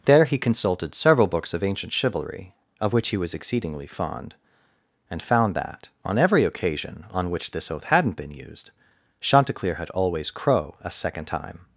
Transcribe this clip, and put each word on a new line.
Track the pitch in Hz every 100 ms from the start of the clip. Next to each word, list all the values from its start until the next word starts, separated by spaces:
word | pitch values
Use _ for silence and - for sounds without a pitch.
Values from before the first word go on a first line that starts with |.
There | - 147
he | 151 135
consulted | 123 113 98 90 78
several | - 160 143 98
books | 85 -
of | 85
ancient | 98 98 95
chivalry, | - 131 85 - 92 92 _ _ _
of | 107
which | 117 -
he | 101
was | 87
exceedingly | 80 - 120 85 76 71
fond, | - 85 62 76 - _ _ _ _ _ _ _
and | 82
found | - 117 110 80
that, | - - - _ -
on | 104
every | 180 196 90
occasion | - 92 76 - - 85
on | 92 90
which | 87 -
this | 82 -
oath | 78
hadn't | - 165 143 82
been | 73
used, | 71 64 - - _ _ _ _ _
Chanticleer | - 139 135 - 95 80
had | 82
always | 92 92 82 73
crow | - - 117 76 -
a | 92
second | - - 82 78
time. | 73 87 87 -